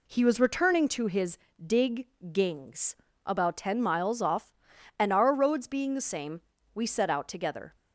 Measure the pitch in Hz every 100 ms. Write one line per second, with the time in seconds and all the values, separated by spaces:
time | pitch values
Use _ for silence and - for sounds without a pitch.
0 | _ - 240 233 247 - 359 339 294 -
1 | 220 190 180 - _ _ 160 233 254 233
2 | 254 _ 175 165 185 147 127 - - -
3 | _ _ - 190 175 170 196 226 220 165
4 | 185 240 175 175 - _ _ - - -
5 | 208 196 247 285 277 302 247 277 269 269
6 | - 165 147 165 _ _ _ 202 226 -
7 | 190 143 - 185 165 123 - _ _